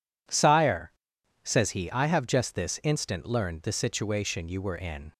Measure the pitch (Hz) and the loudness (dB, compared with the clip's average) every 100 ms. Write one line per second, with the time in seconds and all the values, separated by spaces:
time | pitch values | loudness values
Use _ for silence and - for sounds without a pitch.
0 | _ _ - - 156 156 151 87 80 _ | _ _ -6 4 6 6 4 0 -6 _
1 | _ _ _ _ - 131 101 104 85 123 | _ _ _ _ 0 2 2 -2 -4 -2
2 | 147 170 120 135 - - 85 - 151 151 | 2 2 2 0 0 -4 -4 -2 0 0
3 | - 92 - 117 92 82 110 - 123 - | -2 -6 -2 -2 -2 -4 -4 -2 -2 -2
4 | 104 104 98 - 82 95 98 85 90 73 | -2 -2 -2 -4 -4 -4 -4 -6 -6 -8
5 | 76 | -12